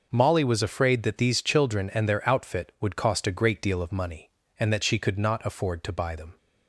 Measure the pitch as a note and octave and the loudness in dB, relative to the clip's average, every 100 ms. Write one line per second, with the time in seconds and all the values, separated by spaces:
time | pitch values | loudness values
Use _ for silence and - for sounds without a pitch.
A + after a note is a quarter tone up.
0 | _ A#2+ C3+ E3 C3+ A2 G#2+ - C3 B2+ | _ 4 6 6 4 2 0 2 2 2
1 | G#2+ - A#2+ A#2+ - D#3 C#3 G#2 F#2+ A2+ | 0 0 0 0 2 2 2 0 -2 0
2 | G#2+ G#2 - C3 - F2+ E2+ _ G#2 - | 0 0 2 0 -2 -6 -6 _ -4 0
3 | A#2 F#2+ - F2+ A2+ G#2 G2+ F2+ F2 F#2+ | 0 0 -2 2 0 2 -2 -2 -2 -4
4 | F2+ D#2+ - _ _ _ A2 G#2+ - A2+ | -6 -8 -18 _ _ _ 0 0 0 0
5 | - G2 G#2+ A2+ G2+ - G2 F2 - F2 | -2 -2 -2 -2 -6 -4 -4 -4 -6 -6
6 | E2+ D#2 D#2+ - _ _ | -6 -8 -14 -20 _ _